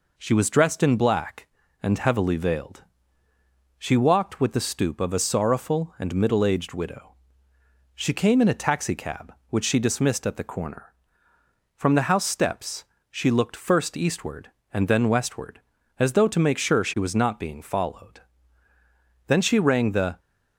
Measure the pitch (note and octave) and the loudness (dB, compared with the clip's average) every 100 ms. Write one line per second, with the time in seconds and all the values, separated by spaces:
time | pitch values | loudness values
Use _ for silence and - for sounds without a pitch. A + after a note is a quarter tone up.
0 | _ _ - A2 G2+ C#3+ D#3+ - D3+ A#2 | _ _ 0 2 4 2 2 2 2 4
1 | A#2+ F#2+ D2+ - - _ _ _ G#2 G2+ | 2 2 -4 -18 -20 _ _ _ -2 0
2 | C3+ A#2+ F#2 E2+ F2 D#2 C2 - _ _ | 0 0 0 0 -2 -4 -6 -20 _ _
3 | _ _ _ _ _ _ _ _ - B2 | _ _ _ _ _ _ _ _ 0 2
4 | C3 F#3 F#3 - B2 B2 - - F#2 D2 | 4 2 0 -2 -2 -2 -6 -4 -4 -2
5 | F#2 F#2+ - G#2+ G#2+ B2+ - D#3 E3 - | -4 -2 -2 0 2 0 -2 -2 -4 -6
6 | F2+ F2+ G#2+ A2 G#2 F#2+ - F2 E2 - | -4 0 2 2 2 0 -4 -8 -8 -10
7 | - _ _ _ _ _ _ _ _ - | -20 _ _ _ _ _ _ _ _ -8
8 | - - G3 B3+ A3 - - D3 - F2 | -6 0 2 4 4 2 -2 -2 -4 -6
9 | - - - - _ A2 - B2+ A#2 - | -6 -10 -14 -20 _ -2 0 0 0 0
10 | C#3 A#2+ G#2 - - - D#2+ - - _ | 0 0 -6 -6 -10 -8 -8 -12 -20 _
11 | _ _ _ _ _ _ _ _ C#3 C#3+ | _ _ _ _ _ _ _ _ 2 2
12 | B2+ F#3+ - - - - - - _ _ | 2 0 0 -2 -2 -4 -12 -14 _ _
13 | _ - C3+ A#2 A2+ - - F3 - D3+ | _ -2 2 2 0 -6 0 0 0 -4
14 | E3+ - - C#2 - _ _ G2+ F#2+ A2+ | -4 -4 -10 -12 -18 _ _ -2 2 2
15 | A#2 A#2+ - - - - _ _ _ _ | 2 0 -2 -10 -14 -16 _ _ _ _
16 | C3 F#3+ A3 F#3 D#3 C3 - C3+ F#2+ - | 0 4 2 2 2 0 0 0 0 -2
17 | F#2+ G2 A#2+ G#2 D#2+ D2 - G2 F2 - | -2 0 -2 -2 -10 -10 -6 -4 -4 -8
18 | - - _ _ _ _ _ _ _ _ | -20 -20 _ _ _ _ _ _ _ _
19 | _ _ - D3+ F3+ A#3 D3 B2+ A#2 G2 | _ _ 0 0 2 2 4 2 2 0
20 | F#2 F2+ _ _ _ | -2 -4 _ _ _